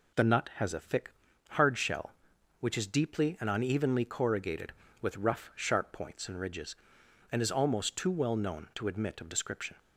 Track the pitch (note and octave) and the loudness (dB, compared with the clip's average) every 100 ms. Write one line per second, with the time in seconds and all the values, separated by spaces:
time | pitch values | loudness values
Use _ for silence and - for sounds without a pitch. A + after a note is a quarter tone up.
0 | _ - A2+ A#2+ - - G2+ E2 - - | _ 2 6 4 2 -4 -4 -4 -2 -2
1 | - _ _ _ _ - C#3+ A#2+ - D2 | -2 _ _ _ _ 4 4 4 -2 -4
2 | - _ _ _ _ _ A#2+ - G2+ C#3 | -6 _ _ _ _ _ -2 -2 0 0
3 | D#3 - D3+ F3+ A2 G2+ B2+ C#3 C#3+ B2 | 0 0 0 0 -2 0 2 2 4 2
4 | A#2+ - A#2+ G#2+ F#2+ D#2+ E2+ - - _ | 0 0 2 2 0 -6 -8 -14 -20 _
5 | G#2 G2 G#2+ - - - - G#2+ - - | -4 0 0 0 -8 -8 2 2 0 -8
6 | - - - F2+ F#2 E2+ D2+ - _ - | -10 -10 -10 -6 -6 -6 -12 -14 _ -20
7 | - _ _ A#2+ A2 C3+ C#3+ A2 - - | -20 _ _ -2 0 2 2 0 -2 -2
8 | F#3 F3 B2 A2+ G2+ D#2 - - G#2 F#2+ | -2 0 0 2 0 -4 -10 -4 -4 -2
9 | G#2 - E2 D#2+ - G2 - - _ | -4 -6 -6 -6 -6 -8 -10 -12 _